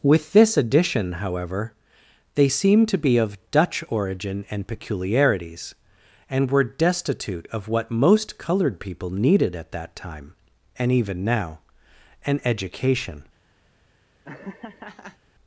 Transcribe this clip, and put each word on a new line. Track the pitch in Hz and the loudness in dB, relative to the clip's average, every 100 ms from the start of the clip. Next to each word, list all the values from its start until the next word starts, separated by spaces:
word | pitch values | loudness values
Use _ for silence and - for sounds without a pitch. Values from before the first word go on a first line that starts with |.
With | 139 156 - | 4 2 4
this | 208 220 - | 6 6 4
addition, | 120 139 175 117 90 | 2 2 2 -2 -4
however, | 87 101 90 87 92 110 _ _ _ _ _ _ | -4 -4 -4 -4 -4 -6 _ _ _ _ _ _
they | - 139 | 2 2
seem | - 196 214 220 | 4 4 4 4
to | 170 | 2
be | 143 120 | 2 2
of | 107 101 _ | 2 -4 _
Dutch | 143 175 - 160 | 2 2 -2 -4
origin | 110 98 92 98 98 98 | -4 -2 -4 -6 -6 -6
and | 104 98 | -8 -6
peculiarities, | - - 98 92 117 143 98 82 82 - - _ _ _ _ _ | -10 -6 -4 0 2 2 2 -6 -14 -16 -18 _ _ _ _ _
and | 135 131 | -2 2
were | 139 | 2
destitute | 131 - 165 180 - 127 - 87 - | 0 0 0 0 -4 -6 -6 -8 -8
of | 110 104 | -10 -2
what | 113 110 | -2 -2
most | 113 147 214 - - | 2 6 4 2 -12
colored | - 190 160 95 | -4 0 0 -2
people | 101 87 92 | -10 -8 -6
needed | 95 123 190 110 85 | 0 2 4 2 -4
at | 80 | -10
that | 85 82 - | -10 -10 -12
time, | 90 78 73 - _ _ _ - | -14 -14 -16 -20 _ _ _ -4
and | 127 | 0
even | 127 101 92 | 2 0 -2
now, | 101 117 85 80 _ _ _ - _ _ | -2 -2 -4 -10 _ _ _ -20 _ _
an | - 143 | -4 -2
education. | 123 110 92 - 127 127 - 76 - _ _ _ _ _ _ _ _ _ - - 196 - 220 - 214 - 190 _ _ _ | -2 -2 -6 -2 -2 0 -4 -14 -20 _ _ _ _ _ _ _ _ _ -20 -16 -18 -16 -20 -20 -20 -20 -20 _ _ _